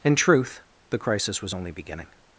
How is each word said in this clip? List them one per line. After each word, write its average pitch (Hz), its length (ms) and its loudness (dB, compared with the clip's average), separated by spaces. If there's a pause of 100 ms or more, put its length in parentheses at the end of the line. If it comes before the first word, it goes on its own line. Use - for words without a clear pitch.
In 147 120 6
truth 143 460 2 (280)
the 123 80 -2
crisis 107 460 -2
was 92 100 -8
only 90 200 -8
beginning. 80 340 -12 (320)